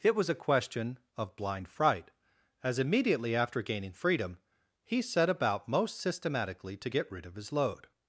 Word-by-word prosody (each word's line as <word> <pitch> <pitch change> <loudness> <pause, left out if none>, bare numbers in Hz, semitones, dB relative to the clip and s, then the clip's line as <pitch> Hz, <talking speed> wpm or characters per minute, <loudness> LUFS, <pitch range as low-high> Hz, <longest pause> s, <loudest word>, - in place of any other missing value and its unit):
It 220 +2 +6
was 200 -5 +2
a 170 - +3
question 125 -3 +1 0.2
of 110 -5 -5
blind 100 -3 -4
fright, - - +2 0.5
as 130 0 0
immediately 135 - +3
after 120 +1 +1
gaining 100 -3 -4
freedom 90 - +1 0.4
he 240 +2 +1
set 180 -8 +3
about 185 0 +1
most 215 0 +1
systematically 130 - -3
to 105 - -5
get - - -1
rid 90 -1 -10
of 90 +2 -15
his 105 +3 -10
load. 145 -3 0
125 Hz, 170 wpm, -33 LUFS, -, 0.5 s, It